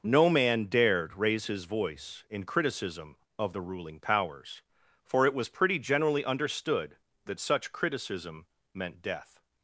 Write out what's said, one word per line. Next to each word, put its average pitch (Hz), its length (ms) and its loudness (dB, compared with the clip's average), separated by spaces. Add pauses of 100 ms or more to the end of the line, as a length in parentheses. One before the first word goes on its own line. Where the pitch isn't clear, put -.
No 147 260 6
man 123 360 4
dared 98 480 4
raise 110 320 0
his 98 200 -4
voice 87 640 -6
in 101 160 -6
criticism 90 720 -4 (200)
of 101 160 -2
the 98 80 -6
ruling 87 400 -10
powers, 87 640 -2 (420)
for 131 220 4
it 139 80 4
was 123 160 -4
pretty 185 280 0
generally 143 460 0
understood 131 720 -2 (300)
that 98 140 -8
such - 340 -2
criticism 85 720 -6 (280)
meant 87 280 -8
death. 90 400 -8 (220)